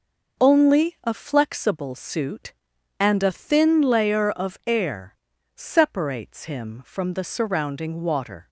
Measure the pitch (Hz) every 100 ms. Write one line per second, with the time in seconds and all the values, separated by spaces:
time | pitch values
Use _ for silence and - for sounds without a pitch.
0 | _ _ _ _ 262 285 285 285 330 _
1 | 240 220 - 285 294 - 220 170 139 127
2 | - 170 139 214 - _ _ _ _ _
3 | 202 202 190 - - 294 320 320 277 233
4 | 214 214 208 - 190 - - 233 170 98
5 | 95 _ _ _ _ - - - 302 196
6 | 151 127 - - - 139 110 113 - -
7 | 180 180 175 - 220 180 147 143 160 165
8 | 170 147 135 87 _